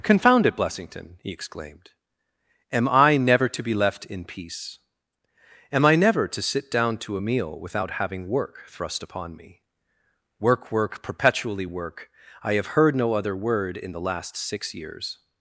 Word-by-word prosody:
"Confound 230 +3 +6
it, - - +1
Blessington!" 85 +3 -6
he 100 - -8
exclaimed. 75 -3 -13 0.8
"Am 120 +2 +1
I 145 +3 +7
never 125 0 +5
to - - -6
be 115 -2 -2
left 100 -1 0
in 95 -4 -11
peace? 85 -2 -11 0.9
Am 140 +1 +4
I 155 +1 +8
never 210 +7 +4
to - - -6
sit 140 0 -2
down 115 -1 +1
to 105 -2 -6
a - - -3
meal 110 -5 -3
without - - -5
having 95 -1 -5
work - - -4
thrust - - -7
upon 85 -3 -11
me? - - -24 0.7
Work 120 +3 +1
work 110 -2 -2
perpetually 100 -5 0
work? 85 -2 -10 0.3
I 105 -2 -1
have 105 -2 0
heard 155 -2 +4
no 115 -3 +1
other 105 -1 -2
word 100 -2 -2
in 95 - -10
the 85 -1 -10
last 90 -2 -5
six - - -5
years. - - -9
110 Hz, 165 wpm, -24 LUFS, 95-130 Hz, 0.9 s, I